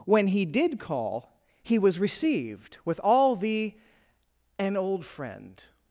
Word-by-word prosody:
When 210 +1 +5
he 195 0 +2
did 265 - 0
call, - - -6 0.3
he 230 -1 +1
was 195 -4 +3
received 135 - -2
with 165 -1 -3
all 255 +5 +6
the 215 0 -2 0.8
an 195 0 -2
old 190 -2 -2
friend. - - -14
200 Hz, 130 wpm, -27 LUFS, 190-225 Hz, 0.8 s, all